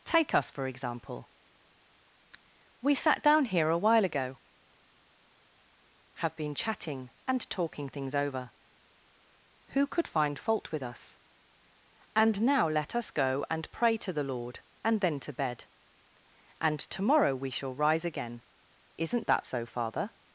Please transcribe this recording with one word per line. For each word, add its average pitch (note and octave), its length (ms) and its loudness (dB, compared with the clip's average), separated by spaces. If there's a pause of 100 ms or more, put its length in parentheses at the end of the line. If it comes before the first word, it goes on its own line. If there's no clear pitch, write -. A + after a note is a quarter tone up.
Take - 300 2
us, D3 160 2
for C3+ 180 -4
example. B2 600 -6 (1500)
We C#4 140 4
sat - 260 2
down D4+ 240 6
here F3 240 2
a E3 80 2
while G#3+ 280 4
ago, C3+ 320 -4 (1800)
have - 220 -2
been D3 200 -4
chatting C#3 560 -6 (160)
and B3+ 220 -2
talking D#3+ 400 -4
things C#3 260 -4
over C3 340 -2 (1200)
who C#4 140 2
could - 220 -2
find D3 320 0
fault - 320 -2
with D3 100 -4
us? - 360 -10 (960)
And G#3+ 240 4
now A3+ 300 2
let D3+ 260 0
us A#3 140 -2
go C3+ 400 0
and E3 200 -4
pray A3+ 280 2
to F3+ 160 -4
the D3 100 0
Lord, B2 360 -4 (220)
and A3 200 2
then D#3 180 0
to C#3+ 140 -8
bed. B2+ 320 -4 (960)
And D#3 180 2
tomorrow G3 560 2
we C3 140 -4
shall C3 240 -4
rise D#3 320 2
again. A#2+ 340 -4 (560)
Isn't G3 320 -2
that - 180 2
so, A#2+ 220 -2
father?" B2 460 -4 (240)